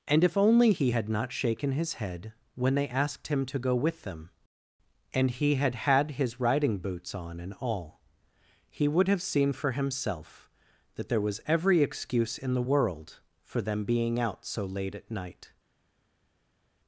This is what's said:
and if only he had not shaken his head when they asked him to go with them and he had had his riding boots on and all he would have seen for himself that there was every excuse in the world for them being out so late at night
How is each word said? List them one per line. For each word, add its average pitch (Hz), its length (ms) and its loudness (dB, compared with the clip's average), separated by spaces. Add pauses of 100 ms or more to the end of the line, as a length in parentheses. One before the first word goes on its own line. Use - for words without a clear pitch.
and 156 160 4
if 180 140 2
only 226 360 6
he 131 200 2
had 113 200 0
not 110 240 -2
shaken 127 400 -2
his 160 220 -4
head 95 380 -6 (220)
when 127 200 0
they 143 140 0
asked 139 380 -4
him 135 180 0
to 131 140 -6
go 127 160 0
with 143 280 0
them 82 280 -10 (800)
and 131 180 2
he 147 240 2
had 131 200 0
had 143 380 2
his 123 280 -2
riding 123 380 2
boots 90 360 -6
on 85 240 -6
and 90 220 -8
all 101 400 -4 (680)
he - 180 -2
would 170 220 2
have 196 140 0
seen 139 300 2
for 131 200 -2
himself 123 760 -4 (460)
that - 140 -6
there 113 120 2
was 104 260 -2
every 165 360 2
excuse 123 560 -2
in 127 160 -2
the 123 80 0
world 123 600 0 (220)
for - 200 -4
them 104 220 -2
being 117 360 0
out 117 260 -4
so - 180 -4
late 95 300 -4
at 95 160 -14
night 92 440 -8 (1300)